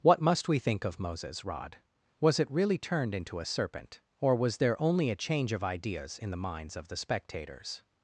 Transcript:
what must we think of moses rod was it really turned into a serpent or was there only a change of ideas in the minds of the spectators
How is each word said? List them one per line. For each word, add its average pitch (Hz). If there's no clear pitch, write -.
what 165
must 160
we 156
think 117
of 90
moses 85
rod 76
was 156
it 156
really 190
turned 135
into 90
a 82
serpent -
or 131
was 120
there 120
only 160
a 107
change 135
of 98
ideas 90
in 107
the 90
minds 82
of 85
the -
spectators -